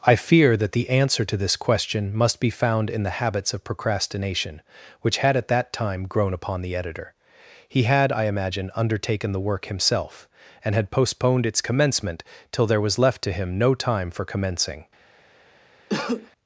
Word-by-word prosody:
I 125 - +8
fear 145 -3 +6
that 105 -2 -1
the 120 +1 -1
answer 130 -2 +3
to 105 +3 -3
this 100 -3 +2
question 105 -1 -1
must 120 +1 +2
be 125 - +2
found 110 -1 0
in 110 -2 -3
the 95 - -4
habits - - -1
of - - -8
procrastination 95 -6 -3 0.4
which - - +1
had 135 0 +3
at 120 - -3
that 125 0 +1
time 95 -5 -4
grown 100 -1 0
upon 90 +1 -6
the 90 0 -6
editor. 90 -2 -8 0.6
He 130 - +2
had, 140 +3 +4
I 110 -4 0
imagine, 95 -2 -3
undertaken 110 -1 -1
the 95 - -3
work 100 0 -3
himself, 95 -3 -1 0.4
and 110 -2 0
had 110 -4 0
postponed 125 -1 +2
its 110 -2 +1
commencement 120 - 0 0.3
till 120 - +1
there 110 -1 +3
was 105 0 0
left 130 -1 +3
to 100 - -1
him 95 -1 -5
no 130 +2 +4
time 110 -8 -2
for 100 +3 -7
commencing. 95 -2 -3
110 Hz, 175 wpm, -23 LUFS, 95-120 Hz, 0.6 s, I